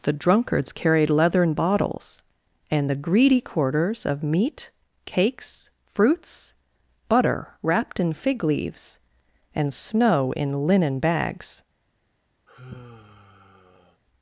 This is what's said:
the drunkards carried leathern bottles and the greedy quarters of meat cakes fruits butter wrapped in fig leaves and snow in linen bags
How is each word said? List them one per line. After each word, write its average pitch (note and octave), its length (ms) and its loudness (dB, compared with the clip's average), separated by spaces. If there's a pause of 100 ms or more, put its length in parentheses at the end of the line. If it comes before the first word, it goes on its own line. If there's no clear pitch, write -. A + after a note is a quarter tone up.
the D3+ 100 0
drunkards E3 600 0
carried D#3+ 380 2
leathern E3+ 420 4
bottles - 680 -2 (480)
and C#3+ 180 0
the C#3 60 0
greedy A#3 460 4
quarters D#3 640 -2
of C#3+ 180 -2
meat E3 480 -2 (340)
cakes - 640 -4 (240)
fruits - 600 0 (540)
butter A3 420 0 (120)
wrapped F3 380 -2
in E3+ 140 0
fig B3+ 300 -2
leaves D3+ 540 -4 (560)
and C#3+ 200 -2
snow F#3 580 0
in C#3+ 340 -4
linen D#3 340 2
bags - 640 -4 (2500)